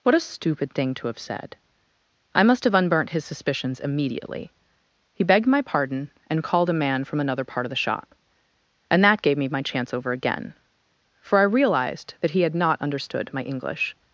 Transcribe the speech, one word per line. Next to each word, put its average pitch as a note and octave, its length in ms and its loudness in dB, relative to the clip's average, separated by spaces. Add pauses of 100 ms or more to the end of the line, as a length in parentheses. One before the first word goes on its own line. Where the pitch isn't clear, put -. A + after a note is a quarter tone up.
What B3+ 120 4
a E4+ 40 4
stupid - 540 -4
thing C3 220 -2
to - 120 -8
have A#2 120 -8
said! - 380 -10 (760)
I F#3 80 4
must A#3+ 220 4
have A3 100 4
unburnt E3+ 380 2
his D#3+ 140 -4
suspicions - 540 -4
immediately. - 720 -4 (640)
He - 100 -2
begged F#3+ 220 6
my C#4 160 4
pardon C#3 480 -2 (180)
and D#3+ 160 0
called F3 280 2
a D#3+ 120 0
man C3+ 200 0
from D3 160 -4
another C3+ 240 -2
part B2 240 -4
of - 20 -6
the C3 60 -8
shop. - 400 -4 (760)
And F#3 140 6
that G#3 180 4
gave C#3+ 160 4
me C#3 100 0
my C3+ 140 -2
chance B2 320 -4
over B2 180 -4
again, B2 440 -4 (640)
for G3 200 2
I G3+ 160 2
realized F#3 640 0
that E3 100 0
he F3+ 120 2
had D#3+ 120 0
not E3 280 0
understood C#3 500 -6
my C3+ 100 -6
English. C3 540 -8 (180)